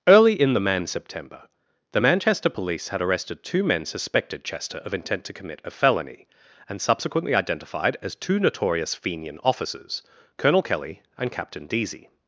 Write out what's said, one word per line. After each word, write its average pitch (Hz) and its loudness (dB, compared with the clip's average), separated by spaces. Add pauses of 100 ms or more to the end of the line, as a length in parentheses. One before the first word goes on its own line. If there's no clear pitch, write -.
Early 220 10
in 139 4
The 110 4
Man 95 2
September - -10 (480)
the 104 2
Manchester 170 2
police 87 -4
had 92 -4
arrested 90 -2
two 190 -2
men 87 0
suspected - -4
Chester - -8
of 101 -6
intent 92 -4
to - -14
commit 78 -12
a 80 -8
felony, 82 0 (400)
and 101 -8
subsequently - 0
identified 87 -2
as 98 -6
two 196 -2
notorious 87 0
Fenian 80 -8
officers, - -4 (340)
Colonel 165 2
Kelly 76 -4 (160)
and 123 -4
Captain 78 -10
Deasy. - -4 (160)